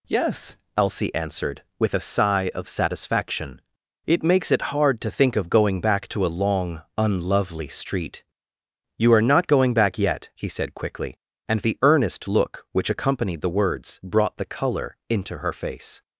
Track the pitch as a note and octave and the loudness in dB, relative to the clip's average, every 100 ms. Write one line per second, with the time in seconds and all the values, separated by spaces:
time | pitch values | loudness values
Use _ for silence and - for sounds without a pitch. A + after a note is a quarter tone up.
0 | _ A#3 D4+ - - - _ - G2+ - | _ -2 0 -2 -6 -10 _ 0 0 0
1 | - - D#2+ - D2 C#2 _ _ - F#2+ | -2 -2 -4 -4 -4 -6 _ _ 0 0
2 | - - G#2 G2 F#2+ - - - F2 F2 | 0 2 2 2 -2 -6 -8 -2 -2 -2
3 | - A2 - - D2 B1+ _ _ _ _ | -2 -4 -2 -8 -8 -12 _ _ _ _
4 | - E3 E3 F#3 - C3+ - D3 D3 A#2+ | -2 0 2 2 2 -2 0 0 0 2
5 | - - C3+ A2+ F2 A2+ G#2+ F#2+ A2 G2+ | -4 2 2 2 2 4 4 2 0 -2
6 | - G#2+ F#2 E2+ G2 G2 F2+ D#2+ - - | -2 -2 0 0 0 0 -2 -6 -8 -2
7 | G#2+ F#2+ F2 G2 F#2 E2 D2 - - F#2+ | 0 0 2 0 0 -6 -8 -8 -4 -4
8 | E2 - _ _ _ _ _ _ _ - | -4 -10 _ _ _ _ _ _ _ 2
9 | A#2 A2 A#2 D3 - C#3 B2+ A2+ G2+ - | 6 6 6 4 4 2 4 4 2 2
10 | F#2+ D2 - _ G2+ - C#2+ - D#2+ - | 0 0 -8 _ -8 -4 -6 -6 -10 -6
11 | C#2 - _ _ - A2 A#2 - C#3 D#3 | -8 -8 _ _ -4 0 0 2 4 4
12 | A2+ - - G#2 - - _ F#2 - - | 2 -2 0 0 0 -4 _ -4 -2 -2
13 | C#3 C3+ G#2 E2 F2+ F2+ G2 C#2 A#1+ - | -2 -2 -4 -2 -2 0 0 -2 -8 -10
14 | F#2+ G#2+ G#2+ - G2 - C3+ F#2 - _ | -2 0 0 -2 -10 -4 -2 -2 -6 _
15 | _ A2 F#2 D#2+ F2 - D#2+ C2 - - | _ -4 -2 -4 -6 -4 -8 -6 -8 -8
16 | _ | _